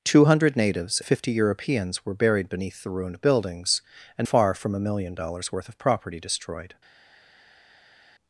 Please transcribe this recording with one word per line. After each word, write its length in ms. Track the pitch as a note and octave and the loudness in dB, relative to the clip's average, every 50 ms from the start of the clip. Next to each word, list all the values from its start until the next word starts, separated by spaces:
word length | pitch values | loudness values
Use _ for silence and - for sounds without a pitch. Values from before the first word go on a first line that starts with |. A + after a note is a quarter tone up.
| _ | _
Two 220 | - - D3+ D3 | 6 8 8 8
hundred 300 | D3+ D#3 D3+ D#3+ D3+ C3+ | 8 6 6 4 2 2
natives 440 | A#2+ G#2+ G2+ F2+ F2+ E2+ F#2+ - - | 2 2 2 0 -2 -4 -4 -6 -6
fifty 300 | - - C#3 - - C3+ | 0 0 0 0 0 -2
Europeans 720 | A#2 A2 G#2+ G#2 G2+ - - - C#3+ A2+ F#2+ F2+ F2+ - _ | 0 2 2 0 0 -2 -2 -2 -2 -2 -2 -4 -6 -8 _
were 100 | G2+ G2 | -8 -2
buried 340 | G2 A#2 A2+ G#2+ G2+ F2+ - | 0 2 2 2 0 -2 -4
beneath 340 | - F#2 F#2+ F2+ - - | -6 -6 -6 -8 -10 -10
the 80 | - G#2 | -10 -8
ruined 320 | F#2 F#2 F#2 F#2 F2 - | -6 -6 -6 -8 -10 -2
buildings 580 | - C#3+ C#3 A#2 F#2 F#2 F2 F2 F2+ - - - _ _ - - - - _ - | 2 2 2 2 0 -4 -10 -8 -2 -2 -2 -2 _ _ -20 -20 -20 -14 _ -6
and 100 | A2+ | -2
far 300 | - - A#2+ G#2+ F#2+ F#2+ | 2 2 4 4 2 0
from 200 | - - A2 G2+ | -2 -4 -4 -4
a 60 | G2 | -2
million 340 | G2+ G#2 G#2 G2+ F#2+ F2 F2+ | -2 -2 -2 -4 -6 -6 -6
dollars' 380 | F2 F2+ E2 F2 F2+ F2+ - | -8 -8 -6 -6 -8 -8 -8
worth 160 | - F#2+ F2+ | -8 -8 -8
of 100 | - - | -10 -18
property 420 | _ - C#3 A#2 G2+ - F2+ E2+ E2 | _ 0 0 0 0 -2 -10 -12 -12
destroyed. 560 | - - - - - - E2+ E2 F2 E2+ - _ _ _ _ _ _ _ _ _ _ _ _ _ _ _ _ _ _ _ _ _ _ _ _ _ _ _ _ _ _ | -8 -8 -8 -8 -6 -10 -10 -10 -12 -16 -20 _ _ _ _ _ _ _ _ _ _ _ _ _ _ _ _ _ _ _ _ _ _ _ _ _ _ _ _ _ _